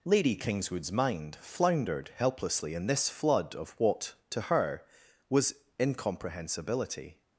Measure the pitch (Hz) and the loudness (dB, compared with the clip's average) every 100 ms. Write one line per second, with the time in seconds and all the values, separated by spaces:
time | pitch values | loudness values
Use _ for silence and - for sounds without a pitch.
0 | 170 208 143 101 - 101 90 90 76 107 | 4 4 4 0 -2 -2 -2 -4 -2 0
1 | 135 90 76 - - - 175 165 101 73 | 0 -2 -8 -12 -14 2 4 4 0 -4
2 | 67 - 127 127 90 - 76 82 98 139 | -6 0 0 0 -2 -2 -2 -2 0 0
3 | - - 151 127 85 - - - 110 - | 0 0 2 2 0 -8 -10 2 2 2
4 | - - _ 120 - 165 80 71 - - | -6 -12 _ -6 0 2 2 -4 -12 -20
5 | - _ _ 135 139 - _ - 135 131 | -20 _ _ 4 4 -4 _ -2 0 0
6 | 107 90 92 85 82 - 78 127 110 - | -4 -4 -6 -6 -6 -4 -2 -2 -4 -8
7 | 69 - _ | -10 -18 _